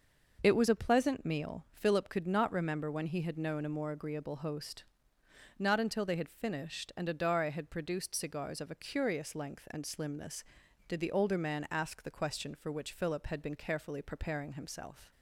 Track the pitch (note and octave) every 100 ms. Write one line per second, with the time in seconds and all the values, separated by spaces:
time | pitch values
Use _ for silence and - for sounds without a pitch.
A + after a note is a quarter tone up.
0 | _ _ _ - G3+ - A3+ G#3 - B3
1 | C#4 C4+ E3 D#3 D3+ - - - G#3 G3+
2 | F#3 F#3+ E3+ G3+ A3+ F#3 E3 D3+ D3+ D3+
3 | D#3+ F3 E3 D#3+ D#3 D3+ D3+ D3+ D3+ D3
4 | D3+ D3+ C#3+ C#3+ D#3 D3 - - - _
5 | _ _ _ - - - G3 G#3+ A3+ A3
6 | F#3+ E3+ D#3+ - G3 D3 D#3 - - -
7 | E3+ D#3 E3+ E3+ D#3 D3+ D3+ E3+ D3+ F#3
8 | - - D#3+ D3+ C#3 D#3 D3 E3 - C#4+
9 | C4 D#3 D3+ D#3 C#3+ - - D3+ D3 -
10 | D3+ D3 D3 - - - - _ - E3+
11 | E3 G3 G3+ F#3 D#3+ D3+ D3 D#3+ D#3+ -
12 | - - D3+ - D3 D3 D#3+ D3+ C#3 -
13 | F3 D3+ - D#3 D3 D3 - D#3 - C#3+
14 | - D3 - D3+ C#3+ C3+ D3 - - -
15 | - _